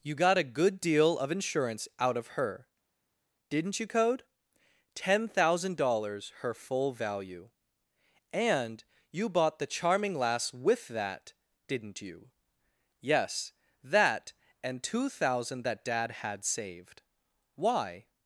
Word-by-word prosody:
"You 150 0 -6
got 180 +5 +6
a 180 - +5
good 170 - +2
deal 160 -1 +5
of 135 +4 -2
insurance 130 - -1
out 125 0 +2
of 115 -1 -6
her, - - -4 0.8
didn't 165 +7 -1
you, 225 - -4
Code?" 230 +4 +2 0.7
"Ten 200 +4 +2
thousand 180 -1 +2
dollars 105 -6 -1
her 120 -2 -2
full 130 +4 -2
value." 100 -7 -7 0.8
"And 130 - 0 0.3
you 200 +8 -2
bought 160 -4 +2
the 145 - -3
Charming 190 +5 +1
Lass 120 -2 0
with 125 0 +1
that, - - -6 0.3
didn't 110 -7 -6
you?" 95 -4 -15 0.7
"Yes - - +1 0.3
that - - +4 0.3
and 130 0 -6
two 250 +5 -1
thousand 125 - -1
that 125 - -3
dad 115 -1 -1
had 100 -3 -7
saved. 90 -3 -4 0.5
Why?" - - -1
135 Hz, 130 wpm, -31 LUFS, 115-185 Hz, 0.8 s, got